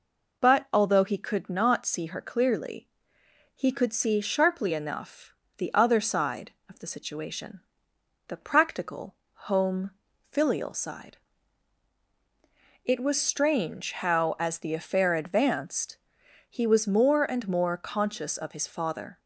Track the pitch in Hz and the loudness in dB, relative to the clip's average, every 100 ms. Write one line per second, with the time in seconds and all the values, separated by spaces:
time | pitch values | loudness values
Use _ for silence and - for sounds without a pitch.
0 | _ _ _ _ 247 269 - 208 202 196 | _ _ _ _ 4 4 4 2 6 4
1 | 190 196 - 202 - 180 233 240 - - | 4 -2 -2 -4 -2 0 2 2 -2 -6
2 | 160 175 - 233 254 190 - - _ _ | -6 -8 -4 0 2 2 -4 -10 _ _
3 | _ _ _ _ _ _ 262 262 240 - | _ _ _ _ _ _ -2 0 -2 0
4 | 226 208 208 - 320 339 196 156 151 - | 0 0 0 2 2 2 -4 -2 -4 -6
5 | - - - _ _ - - - 226 226 | -10 -18 -20 _ _ -8 0 4 4 4
6 | - 180 143 117 - _ _ - 170 - | 2 -2 -2 -4 -12 _ _ -16 -12 -10
7 | - 151 156 160 - 180 _ _ _ _ | -10 -8 -8 -10 -12 -16 _ _ _ _
8 | _ _ - 175 - 294 320 - - - | _ _ -14 -14 0 2 2 -4 -8 -10
9 | 196 _ _ _ - 190 190 185 190 _ | -12 _ _ _ -2 0 2 -2 -8 _
10 | _ _ _ - 302 160 - - 160 - | _ _ _ 0 2 0 -2 -6 -10 -10
11 | - - _ _ _ _ _ _ _ _ | -16 -20 _ _ _ _ _ _ _ _
12 | _ _ _ _ _ _ _ _ - 247 | _ _ _ _ _ _ _ _ -2 0
13 | 262 277 - - 294 285 165 - - - | 0 0 -2 2 2 2 -2 -4 -10 -4
14 | 185 165 165 - 165 165 160 156 - 190 | 0 2 2 0 -4 -4 -6 -6 -2 2
15 | 185 165 160 196 277 143 139 - - - | 2 0 0 0 2 0 -4 -8 -8 -12
16 | _ _ _ - _ - 226 220 214 196 | _ _ _ -20 _ -2 4 4 4 4
17 | 262 294 294 247 190 175 175 175 - 214 | 4 4 2 -2 -2 0 0 -2 -4 -2
18 | 208 - 151 - 160 156 - - 160 156 | -2 -2 -8 -6 -8 -8 -10 -4 -4 -4
19 | - 180 | -10 -16